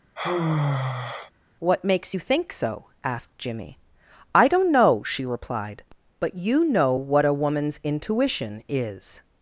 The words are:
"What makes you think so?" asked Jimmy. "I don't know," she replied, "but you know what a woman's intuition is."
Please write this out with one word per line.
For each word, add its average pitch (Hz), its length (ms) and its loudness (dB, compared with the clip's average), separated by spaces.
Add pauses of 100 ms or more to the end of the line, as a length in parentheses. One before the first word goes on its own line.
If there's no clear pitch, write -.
(1600)
"What 175 240 0
makes 190 320 0
you 190 60 -2
think 311 340 -2
so?" - 360 -4 (140)
asked 120 380 -6
Jimmy. 113 400 -10 (560)
"I 220 140 8
don't 359 240 2
know," 156 320 6
she - 200 -4
replied, 113 600 -6 (340)
"but - 160 -4
you 226 300 2
know 160 300 2
what 139 340 2
a 143 120 2
woman's 147 440 -2
intuition 151 840 -2
is." 117 540 -6 (200)